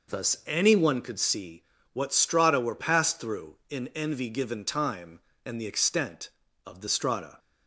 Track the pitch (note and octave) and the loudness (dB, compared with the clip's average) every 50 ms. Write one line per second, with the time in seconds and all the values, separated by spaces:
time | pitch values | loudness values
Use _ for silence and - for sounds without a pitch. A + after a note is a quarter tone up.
0 | _ - - G2 F#2+ - - - - - D3 E3 F#3+ G#3+ A3 G3 D#3+ D3+ C3+ B2 | _ -6 -6 -2 0 -2 -2 -2 -4 -4 -2 4 6 8 8 8 6 4 2 0
1 | A#2 - A2 - - - - G#2+ F#2+ E2+ E2 E2+ _ _ _ _ _ _ _ B2 | -4 -6 -6 -4 -2 -2 -2 -4 -4 -10 -14 -16 _ _ _ _ _ _ _ -6
2 | C#3 - - - - - E3 E3 E3 E3 D3 C3 A#2+ A#2 G#2+ - - D#3+ E3 E3 | -4 0 2 2 2 4 4 6 6 6 4 4 0 -2 -4 -4 -2 2 2 2
3 | D#3 - - - - A2+ G#2+ F#2 D#2+ D#2 D2+ _ _ _ D3 C3 B2 - _ D#3 | 2 2 -2 -4 -6 -6 -6 -6 -8 -14 -18 _ _ _ -8 -8 -8 -6 _ -4
4 | D3+ D#3 D3+ B2+ B2+ A2+ A2 C3 C3 G#2+ A#2 G#2+ G2 - - D3 D3+ C3+ G#2+ F2+ | -4 -4 -2 -2 -4 -4 -2 -4 -2 -2 -4 -4 -4 -4 -2 0 -2 -2 -4 -6
5 | F2 E2+ E2 - _ _ _ _ _ B2+ A#2 A#2 A2+ G2+ - - - - - E3+ | -12 -16 -18 -20 _ _ _ _ _ -8 -6 -6 -6 -4 -2 0 0 2 2 0
6 | C#3 G2+ E2 - - - _ _ _ _ _ _ _ G2 F#2 F#2 G2+ G#2 - - | -2 -2 -6 -14 -16 -16 _ _ _ _ _ _ _ -18 -14 -10 -4 -4 -2 0
7 | - C3+ A#2+ G2+ E2 C#2+ - - _ _ _ _ _ | 0 0 0 -2 -4 -10 -18 -20 _ _ _ _ _